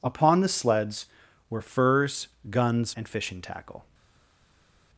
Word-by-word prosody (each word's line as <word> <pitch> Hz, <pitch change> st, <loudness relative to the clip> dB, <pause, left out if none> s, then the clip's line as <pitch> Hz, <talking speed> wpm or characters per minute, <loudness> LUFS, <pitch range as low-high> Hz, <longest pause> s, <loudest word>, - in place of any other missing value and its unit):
Upon 155 Hz, +7 st, +4 dB
the 190 Hz, -, +1 dB
sleds 110 Hz, -, 0 dB, 0.4 s
were 115 Hz, -1 st, -6 dB
furs, 135 Hz, +3 st, +1 dB, 0.2 s
guns, 120 Hz, -1 st, 0 dB
and 110 Hz, -1 st, -9 dB
fishing 100 Hz, -5 st, -6 dB
tackle. -, -, -15 dB
120 Hz, 110 wpm, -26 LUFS, 110-140 Hz, 0.4 s, Upon